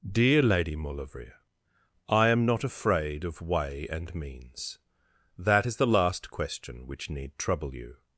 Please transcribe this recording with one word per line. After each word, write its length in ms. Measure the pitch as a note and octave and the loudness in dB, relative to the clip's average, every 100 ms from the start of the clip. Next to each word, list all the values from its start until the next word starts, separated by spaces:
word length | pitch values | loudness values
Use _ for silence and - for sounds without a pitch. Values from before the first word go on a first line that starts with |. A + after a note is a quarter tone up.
'Dear 380 | - A2+ B2 D3+ | -2 2 4 6
Lady 340 | B2+ F2+ E2 | 6 4 2
Maulevrier, 600 | D#2 D2 C#2+ C#2 B1 A#1 - _ _ _ _ _ _ - | -4 -6 -6 -10 -12 -16 -20 _ _ _ _ _ _ 0
I 200 | G#2+ A2+ | 4 6
am 140 | A#2 | 4
not 200 | A#2 A#2 | 4 2
afraid 600 | C3+ - A2 F2 D2+ D2+ | -2 -2 2 2 0 -4
of 160 | E2+ D#2 | -6 -6
way 480 | E2 E2+ C#2+ C#2 D2+ | -2 -2 -2 -6 -6
and 280 | D#2+ D#2+ | -6 -6
means. 640 | E2+ C#2+ C2 B1 - - - _ _ _ _ _ - | -8 -8 -12 -18 -14 -12 -14 _ _ _ _ _ -4
That 300 | F2+ G#2 | 4 4
is 100 | A#2+ | 4
the 100 | - | 0
last 460 | C3 G#2 F2+ - - | 4 4 4 0 -10
question 560 | - D2+ - - B1 B1+ | -6 -6 -6 -12 -14 -12
which 220 | C2+ - | -10 -8
need 280 | D2 C2+ - | -8 -8 -6
trouble 380 | - E2+ C#2+ | -4 -2 -4
you. 220 | C2 A#1+ - _ | -8 -12 -16 _